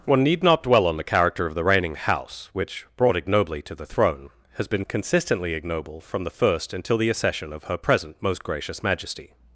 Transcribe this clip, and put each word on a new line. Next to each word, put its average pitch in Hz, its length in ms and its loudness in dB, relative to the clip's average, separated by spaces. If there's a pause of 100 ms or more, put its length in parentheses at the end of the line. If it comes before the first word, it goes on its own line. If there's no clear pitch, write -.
One 135 180 4
need 165 200 2
not 170 200 6
dwell 117 240 6
on 80 100 0
the 78 60 -6
character 87 420 2
of 80 80 -6
the 82 100 -4
reigning 87 300 2
house, - 600 -4
which, - 340 -6 (100)
brought 120 180 4
ignobly 87 460 0
to - 140 -12
the 78 100 -12
throne, 73 460 0 (220)
has - 140 -4
been 98 160 -2
consistently 98 720 -2
ignoble 80 480 -6
from 95 220 -6
the 82 80 -6
first 90 420 0
until 101 240 -2
the 113 120 0
accession 87 440 -4
of 76 120 -14
her 87 120 -4
present 85 420 0
Most 95 240 -4
Gracious 80 380 -6
Majesty. - 520 -4 (220)